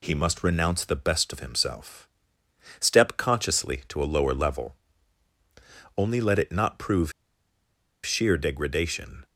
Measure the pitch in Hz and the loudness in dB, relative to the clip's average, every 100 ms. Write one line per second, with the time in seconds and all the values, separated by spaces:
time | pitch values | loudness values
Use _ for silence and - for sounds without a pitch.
0 | - 73 82 - 90 85 82 87 - 71 | -2 0 0 0 0 2 0 0 -2 -2
1 | 87 78 - - 60 58 64 53 - - | 0 0 -2 -6 -8 -4 -4 -4 -16 -20
2 | - _ _ _ _ _ - - - 117 | -20 _ _ _ _ _ -20 -4 4 6
3 | 117 - - 120 - - - 65 - 73 | 6 2 0 0 2 -2 -2 -8 -6 -4
4 | 73 76 67 67 73 67 57 - _ _ | 0 2 2 0 -2 -2 -10 -14 _ _
5 | _ _ _ _ _ - - - - - | _ _ _ _ _ -20 -20 -20 -10 -2
6 | 104 120 110 101 - 85 107 - - 98 | 0 0 2 2 2 0 -2 -2 0 0
7 | 78 - _ _ _ _ _ _ _ _ | 0 -4 _ _ _ _ _ _ _ _
8 | - - 113 85 76 69 73 78 82 - | -6 0 2 2 0 -2 -4 -2 -2 -6
9 | - - - | -12 -18 -20